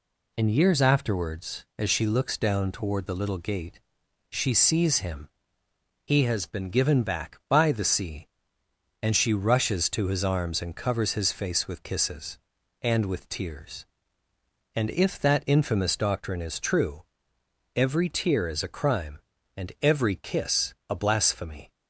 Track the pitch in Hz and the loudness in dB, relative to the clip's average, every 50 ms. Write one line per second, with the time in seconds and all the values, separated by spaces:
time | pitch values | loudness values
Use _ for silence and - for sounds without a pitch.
0 | _ _ _ _ _ _ _ - 110 107 107 131 175 196 185 127 135 131 139 139 | _ _ _ _ _ _ _ 0 0 2 4 4 4 4 4 4 4 4 4 4
1 | - - 101 90 85 80 80 80 - - - - - _ _ - 107 101 - - | 2 0 0 0 0 -2 -4 -8 -8 -12 -12 -12 -14 _ _ -4 -2 0 0 0
2 | 113 107 107 123 131 - - - - 104 101 98 98 95 90 - - 101 101 98 | 2 2 2 0 0 -2 -4 -2 0 2 2 2 0 0 -2 -2 -2 -2 -2 -2
3 | 87 - 90 92 101 101 98 87 - - 104 92 80 85 - - _ _ _ _ | -2 -4 -4 -2 -2 -2 -2 -4 -2 -4 -4 -4 -6 -8 -14 -18 _ _ _ _
4 | _ _ _ _ _ _ - - - 135 117 - - - 160 165 170 160 143 - | _ _ _ _ _ _ -6 -4 -2 0 2 4 4 4 4 2 2 2 0 0
5 | 95 87 78 73 76 - _ _ _ _ _ _ _ _ _ _ _ _ _ _ | -2 -4 -8 -8 -12 -18 _ _ _ _ _ _ _ _ _ _ _ _ _ _
6 | _ - 143 147 135 120 117 104 - - - 101 95 92 92 123 131 143 147 131 | _ 0 2 2 4 2 0 -2 -4 -6 -6 -6 -6 0 2 2 4 4 4 4
7 | 110 101 87 80 78 - - - _ _ 135 151 160 156 131 107 95 - - - | 2 2 -2 -4 -4 -10 -14 -20 _ _ 4 4 4 4 2 0 0 0 0 0
8 | 98 85 76 71 - _ _ _ _ _ _ _ _ _ _ _ _ _ _ _ | -2 -6 -8 -12 -14 _ _ _ _ _ _ _ _ _ _ _ _ _ _ _
9 | - 110 107 - - 120 107 101 95 107 123 127 - - 104 87 - - - - | -2 0 2 2 2 2 2 2 4 2 2 2 2 0 0 -2 -2 -2 -2 0
10 | 101 95 98 90 98 95 95 92 87 85 85 - 87 85 85 - - 127 120 117 | 0 0 0 0 0 0 0 0 -2 -2 -4 -4 -6 -6 -8 -4 -2 -2 0 0
11 | 110 104 - 107 98 - - - - 92 87 - - - 90 - _ - 95 92 | -2 -2 -2 -2 -2 -2 -4 -4 -6 -2 -2 -2 -2 -4 -8 -10 _ -6 -2 -2
12 | - - 78 73 - - - - _ _ _ _ _ _ _ _ - 120 117 113 | -2 -2 -4 -10 -12 -14 -16 -16 _ _ _ _ _ _ _ _ -2 0 2 2
13 | 107 95 92 - - _ - - 95 85 76 71 - - - - - _ _ _ | 2 0 -2 -6 -6 _ -6 -6 -6 -6 -6 -10 -14 -16 -16 -16 -18 _ _ _
14 | _ _ _ _ _ _ _ _ _ _ _ _ _ _ _ 113 107 107 - 175 | _ _ _ _ _ _ _ _ _ _ _ _ _ _ _ -2 -2 0 2 2
15 | 185 190 - - - 143 143 147 - - 143 151 147 - 110 101 92 87 - - | 0 0 0 0 2 2 2 2 2 4 4 4 4 4 2 2 2 0 0 0
16 | 113 104 98 - - - 92 87 85 82 - - - - - 175 113 80 73 78 | 0 -2 -2 -2 -4 -6 -4 -4 -4 -6 -6 -6 -4 0 2 2 2 0 -4 -12
17 | - _ _ _ _ _ _ _ _ _ _ _ _ _ _ 123 131 131 139 160 | -18 _ _ _ _ _ _ _ _ _ _ _ _ _ _ 0 0 2 2 0
18 | 180 165 - - - 185 147 113 87 82 78 76 - - - - - 143 127 95 | -2 0 -2 -2 0 2 2 2 2 0 -2 -4 -6 -6 -6 -2 0 0 0 0
19 | 78 73 73 - _ _ _ _ _ _ _ - 92 92 - _ - 147 156 143 | -2 -6 -10 -14 _ _ _ _ _ _ _ -8 -8 -8 -6 _ 2 2 2 4
20 | 131 107 92 - - - - 165 95 - - - - - - _ _ - 107 90 | 2 0 0 -2 -6 -4 -4 -4 -2 -2 -2 -2 -2 -4 -8 _ _ -6 -4 0
21 | - 101 110 110 - - - - 90 78 76 71 69 - _ _ _ | 2 2 2 2 2 0 -2 -2 -8 -10 -10 -14 -16 -20 _ _ _